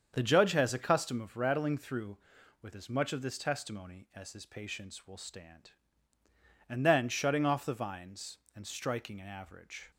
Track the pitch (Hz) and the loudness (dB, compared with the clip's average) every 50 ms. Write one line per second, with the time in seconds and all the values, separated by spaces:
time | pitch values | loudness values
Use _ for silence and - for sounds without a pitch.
0 | _ _ - 131 120 107 147 175 208 190 175 151 131 117 123 123 - - 170 156 | _ _ -2 0 4 8 8 8 8 8 6 4 4 4 2 -4 4 4 4 4
1 | - - 131 117 110 98 - 117 123 131 143 151 151 151 147 139 - - 135 120 | 4 -2 -4 -4 -4 -6 -4 0 2 2 2 2 2 0 -2 -2 -4 -6 -6 -6
2 | 110 101 101 _ _ _ - - - - _ _ - 107 101 101 - - 120 135 | -6 -6 -12 _ _ _ -20 -20 -20 -20 _ _ -14 -14 -12 -12 -10 -2 0 0
3 | 143 - 160 135 131 131 - - - 151 143 - - - 110 98 92 90 90 95 | 0 0 -2 -4 -4 -4 -6 -2 -2 -2 -2 -2 -4 -10 -10 -10 -10 -12 -14 -16
4 | 98 _ _ 98 95 - - 104 - _ - 107 104 101 - - 101 95 - - | -18 _ _ -14 -14 -12 -14 -14 -16 _ -12 -12 -10 -8 -10 -10 -10 -14 -14 -16
5 | - - 95 95 - - - 95 85 82 82 80 _ - _ _ _ _ _ _ | -16 -16 -16 -14 -14 -14 -14 -16 -16 -18 -20 -20 _ -20 _ _ _ _ _ _
6 | _ _ _ _ _ _ _ _ _ - _ _ _ - 120 123 135 160 160 135 | _ _ _ _ _ _ _ _ _ -20 _ _ _ -8 -4 4 6 8 8 8
7 | 120 123 - - - 143 139 147 147 143 143 135 - - 127 110 117 101 95 90 | 6 0 -2 2 2 4 4 4 4 4 4 2 0 -4 -4 -4 -4 -6 -6 -8
8 | 90 92 98 95 - - - _ _ - _ 107 101 - - - - 135 120 117 | -10 -14 -14 -12 -14 -14 -14 _ _ -20 _ -14 -12 -10 -10 -4 -2 -2 -2 -2
9 | - - 107 98 95 101 98 95 95 87 95 92 87 _ - - - - _ | -4 -8 -12 -10 -10 -10 -10 -10 -12 -12 -16 -20 -18 _ -16 -16 -16 -16 _